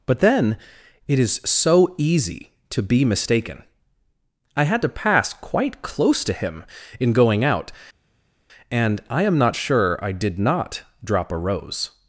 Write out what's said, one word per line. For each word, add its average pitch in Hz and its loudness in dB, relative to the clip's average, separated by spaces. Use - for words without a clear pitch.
But 127 0
then 185 2
it 143 2
is 117 0
so 180 2
easy 147 -2
to - -4
be 120 2
mistaken. 113 -2
I 147 0
had 208 0
to 147 0
pass 185 0
quite - -4
close - 0
to - -2
him 80 -8
in 123 4
going 113 4
out, 123 -2
and 113 0
I 151 -2
am 190 0
not 120 2
sure 101 0
I 98 -4
did 92 -4
not 135 -2
drop 98 -2
a 85 -4
rose. 85 -6